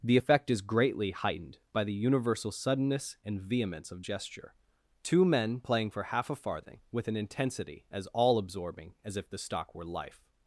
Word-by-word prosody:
The 120 +1 +7
effect 145 +2 +6
is 120 -5 +3
greatly 105 -1 +2
heightened - - -4
by 110 - +2
the 105 0 -3
universal 115 -1 +2
suddenness 135 +1 0
and 105 -2 -4
vehemence 95 -5 -2
of 90 0 -11
gesture; 90 - -7 0.5
two 180 +3 +6
men 125 -7 +3
playing 115 -3 +1
for - - -5
half - - -1
a - - -1
farthing - - -7
with 115 -1 -3
an 110 - -1
intensity 125 +5 -4
as 100 -2 -6
all 120 0 +5
absorbing 90 -3 -6
as 105 -1 -7
if 95 - -6
the - - -8
stock - - -5
were 85 +2 -11
life. 85 +1 -8
110 Hz, 185 wpm, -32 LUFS, 100-125 Hz, 0.5 s, The